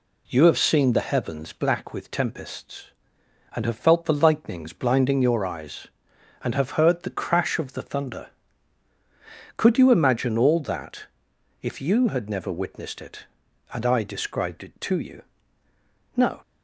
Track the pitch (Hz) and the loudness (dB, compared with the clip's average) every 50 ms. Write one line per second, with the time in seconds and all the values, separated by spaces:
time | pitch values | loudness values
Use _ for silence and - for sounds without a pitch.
0 | _ _ _ _ _ _ - 123 156 170 131 - - - - 151 139 127 113 107 | _ _ _ _ _ _ 4 6 6 6 6 4 0 2 4 4 4 4 2 2
1 | - - 143 135 - - 80 78 80 - - _ 139 135 123 - - - - 101 | 0 0 -2 -2 -2 -4 -8 -8 -10 -12 -8 _ -2 -2 -2 -2 -4 -10 -12 -12
2 | - - - - 131 117 123 - - - - - - _ - - - - _ _ | -10 -8 -4 -2 -2 -4 -4 -8 -14 -12 -14 -16 -16 _ -18 -18 -18 -20 _ _
3 | _ _ _ _ _ _ _ _ _ _ - - 113 117 110 - - 170 170 170 | _ _ _ _ _ _ _ _ _ _ -6 -2 -2 -2 -4 2 4 4 4 4
4 | - - 151 143 165 156 160 156 - - 98 85 78 - - _ 135 120 127 135 | 4 -2 2 4 4 4 4 2 -4 -10 -8 -8 -8 -10 -8 _ 0 2 4 4
5 | 131 127 139 135 127 123 120 110 98 92 87 80 78 76 - - - - _ _ | 4 2 2 2 2 2 2 0 -2 -4 -4 -8 -10 -12 -14 -14 -16 -20 _ _
6 | _ _ _ _ _ _ _ _ - 135 - 143 131 - - - 156 165 175 170 | _ _ _ _ _ _ _ _ -6 -2 -2 -2 -2 0 0 2 4 4 2 2
7 | - 131 - - - - 175 175 170 - - - 147 131 - 131 - _ - 139 | -6 -8 -8 -6 -4 -2 -2 -2 -2 -4 -6 -6 -8 -8 -8 -12 -10 _ -8 -6
8 | 143 127 107 85 - - _ _ _ _ _ _ _ _ _ _ _ _ _ _ | -6 -6 -10 -12 -14 -16 _ _ _ _ _ _ _ _ _ _ _ _ _ _
9 | _ _ _ _ _ - - - - - _ - - 247 233 - 254 262 247 175 | _ _ _ _ _ -20 -20 -20 -20 -16 _ 2 2 4 6 6 4 6 6 4
10 | 151 135 123 113 - 117 110 113 120 143 165 170 151 107 92 69 69 - - - | 4 2 2 2 -2 -2 0 4 4 4 2 2 -2 -4 -6 -6 -8 -12 -16 -18
11 | - _ _ _ _ _ _ _ _ _ _ _ - 120 - - 131 151 202 240 | -18 _ _ _ _ _ _ _ _ _ _ _ -8 -8 -8 -6 -2 0 2 2
12 | 254 202 139 127 104 104 104 95 - 101 85 87 95 - - - 85 - - - | 2 2 0 -4 -4 -2 -4 -4 -2 -4 -4 -4 -6 -6 -6 -12 -12 -12 -10 -14
13 | 78 71 - - - _ _ _ _ _ _ _ _ _ - 120 110 123 127 120 | -14 -16 -16 -20 -20 _ _ _ _ _ _ _ _ _ -8 -2 2 2 2 2
14 | 107 98 101 90 - - - 113 92 90 87 _ 98 90 _ _ - - 190 170 | 0 -2 -6 -8 -8 -6 -4 -4 -4 -4 -6 _ -14 -16 _ _ -4 -2 -2 -2
15 | 107 69 71 - - _ _ _ _ _ _ _ _ _ _ _ _ _ _ _ | -2 -6 -12 -18 -20 _ _ _ _ _ _ _ _ _ _ _ _ _ _ _
16 | _ _ _ 240 254 180 - - _ _ _ _ | _ _ _ 0 0 0 0 -8 _ _ _ _